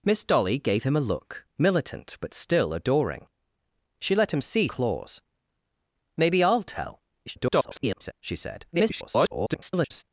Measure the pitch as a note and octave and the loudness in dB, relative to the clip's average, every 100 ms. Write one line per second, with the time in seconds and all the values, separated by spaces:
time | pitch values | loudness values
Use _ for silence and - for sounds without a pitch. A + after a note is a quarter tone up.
0 | G3 A3 - C#3+ F#2 B2+ - G#2 C3 D3+ | 0 0 2 2 2 0 2 0 2 0
1 | A#2+ E2 _ - _ - E3+ F3 - - | 0 -2 _ -18 _ 0 2 2 -2 -12
2 | - - - - - E3+ F2+ E2 A#2+ C#3+ | -14 -10 -6 -6 0 2 2 0 2 2
3 | A2 B1+ - _ _ _ _ _ _ _ | 2 -4 -14 _ _ _ _ _ _ _
4 | - G3 G#3+ D3+ - A3+ E3+ - A#2+ D2 | 0 2 2 0 2 2 0 0 -2 -2
5 | - - _ _ _ _ _ _ _ _ | -6 -14 _ _ _ _ _ _ _ _
6 | _ - E3 F3+ F3 A#3 - - B1+ - | _ 0 2 4 4 2 -2 -8 -8 -12
7 | _ _ - - B2 - - - A2 F#2+ | _ _ -16 -4 2 2 0 -4 -4 -4
8 | - - - - - - - E3+ A3 - | -8 -10 -8 -6 -6 -10 -4 0 0 0
9 | - - - - G#3 - - F3+ C#3+ - | -2 2 2 0 -4 -4 -2 -2 -2 -4
10 | - | -10